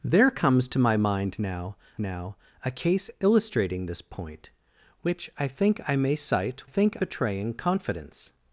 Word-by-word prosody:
There 235 +11 +6
comes 130 - +3
to 130 - -1
my 115 -3 +5
mind 100 -2 0
now 95 -2 -5 0.2
now 95 -2 -6 0.3
a 130 - -1
case 170 +10 0
illustrating 195 - +2
this 85 0 -5
point, 80 -3 -13 0.5
which 175 0 -3
I 145 - -1
think 200 - +1
I 140 - +2
may 135 +2 +2
cite 135 -3 -1
think 200 +10 +1
betraying 115 - -2
confidence. 115 - -4
125 Hz, 150 wpm, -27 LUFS, -, 0.5 s, There